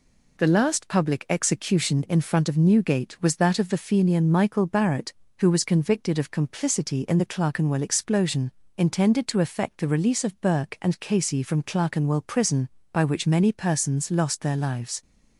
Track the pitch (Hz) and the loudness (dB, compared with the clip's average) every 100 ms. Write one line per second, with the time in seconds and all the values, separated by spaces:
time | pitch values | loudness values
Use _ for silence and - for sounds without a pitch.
0 | _ _ _ _ 160 180 277 311 - 196 | _ _ _ _ 4 4 2 -2 -2 0
1 | 151 143 - 175 - 165 - 180 - 139 | 0 -4 -2 -4 -2 -4 0 0 2 -2
2 | - 170 - 165 156 151 170 220 180 131 | 2 0 2 0 2 4 4 4 2 -2
3 | 123 - 170 - 180 180 180 185 - 202 | -2 -2 -2 2 2 2 -2 -4 0 2
4 | 185 170 160 170 208 - 185 208 208 135 | 2 2 2 2 2 0 -2 0 0 -2
5 | - - - _ 185 170 - 170 156 220 | -6 -18 -20 _ 2 2 2 0 2 -2
6 | - 156 143 - 147 - 285 - 156 135 | -2 -2 -4 -4 -4 -4 -4 -2 -4 -4
7 | - 170 180 - 160 147 156 139 143 - | 0 0 0 -2 -2 0 -2 0 -2 -4
8 | - 208 175 139 131 - - - 170 - | 0 0 0 -2 -4 -8 -18 -2 0 2
9 | 196 240 254 208 165 - 196 - 151 151 | 2 2 0 -2 -2 -2 -6 -4 -2 0
10 | 202 254 226 - 190 160 135 - 185 165 | 0 0 -4 -2 0 0 -2 -4 -4 -4
11 | - 208 - 135 131 156 - 185 165 160 | -2 -2 0 -4 -2 -2 -2 -2 -2 0
12 | 147 151 - 247 220 139 131 - _ 165 | 0 -2 -2 -2 0 -2 -4 -10 _ -2
13 | 156 147 160 165 208 - 185 151 - 139 | 0 0 2 2 2 0 -2 -2 -2 -4
14 | - 170 151 - 147 139 143 123 120 - | -2 -2 -2 -2 -4 -2 -4 -6 -8 -12
15 | _ _ _ | _ _ _